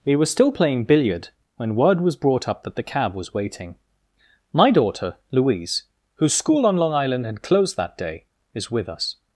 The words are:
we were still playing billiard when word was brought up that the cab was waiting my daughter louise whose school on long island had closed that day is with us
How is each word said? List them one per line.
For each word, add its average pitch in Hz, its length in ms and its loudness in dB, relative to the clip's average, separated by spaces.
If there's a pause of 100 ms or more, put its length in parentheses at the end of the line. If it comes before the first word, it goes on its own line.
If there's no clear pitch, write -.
we 143 100 2
were 151 100 2
still 269 260 2
playing 135 340 0
billiard 120 440 2 (280)
when 110 180 -4
word 170 260 4
was 175 140 0
brought 131 320 0
up - 160 -6
that - 120 -12
the - 80 -4
cab 117 300 -4
was 92 200 -10
waiting 98 420 -6 (760)
my 196 200 4
daughter 104 440 0 (160)
louise 127 520 -2 (320)
whose 156 180 0
school 302 320 0
on 196 120 2
long 165 160 0
island 131 320 -2
had 107 160 -8
closed 196 360 0
that 87 200 -6
day 82 280 -8 (280)
is - 180 -8
with 107 180 -2
us - 280 -8 (180)